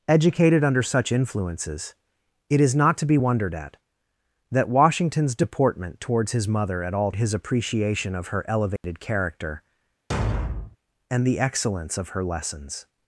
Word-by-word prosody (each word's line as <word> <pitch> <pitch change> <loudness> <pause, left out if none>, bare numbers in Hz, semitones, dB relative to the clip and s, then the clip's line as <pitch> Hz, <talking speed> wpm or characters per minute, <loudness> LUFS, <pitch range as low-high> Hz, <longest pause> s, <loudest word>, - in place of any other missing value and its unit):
Educated 165 0 +5
under 135 -3 +4
such 125 0 0
influences, 95 - -3 0.6
it 145 0 +4
is 140 -2 +5
not 150 +3 +5
to 160 - -2
be 150 0 +5
wondered 120 - +1
at 80 -4 -11 0.7
that 130 -2 +2
Washington's 150 0 +3
deportment 100 - -1
towards 115 -3 -1
his 115 -5 -1
mother 105 -5 -2
at 90 +3 -5
all 100 0 0
his 110 +1 -1
appreciation 105 -4 -2
of 90 0 -7
her 95 -1 -4
elevated 100 -6 -3
character, 85 -7 -4 1.5
and 125 0 +1
the 125 -2 +1
excellence 105 -11 -1
of 95 -3 -6
her 95 - -4
lessons. 80 -4 -6
110 Hz, 140 wpm, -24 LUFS, 90-130 Hz, 1.5 s, Educated